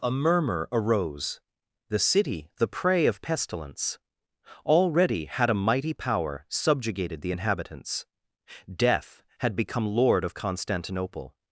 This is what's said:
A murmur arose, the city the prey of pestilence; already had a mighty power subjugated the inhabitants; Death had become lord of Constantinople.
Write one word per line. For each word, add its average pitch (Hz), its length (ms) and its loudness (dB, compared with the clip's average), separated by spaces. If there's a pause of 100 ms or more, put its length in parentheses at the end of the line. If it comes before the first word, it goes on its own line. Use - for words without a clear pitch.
A 123 60 0
murmur 135 600 0
arose, 101 680 0 (480)
the 104 100 0
city 123 580 0
the 117 100 2
prey 180 380 0
of 117 160 0
pestilence; - 800 -6 (680)
already 156 600 4
had 120 260 0
a 104 100 2
mighty 131 320 0
power 82 560 -2
subjugated 98 720 -2
the 90 100 -2
inhabitants; 90 760 -4 (600)
Death 95 580 0 (140)
had 110 180 -2
become 110 320 -2
lord 107 360 4
of 87 120 -6
Constantinople. 92 1000 -4 (180)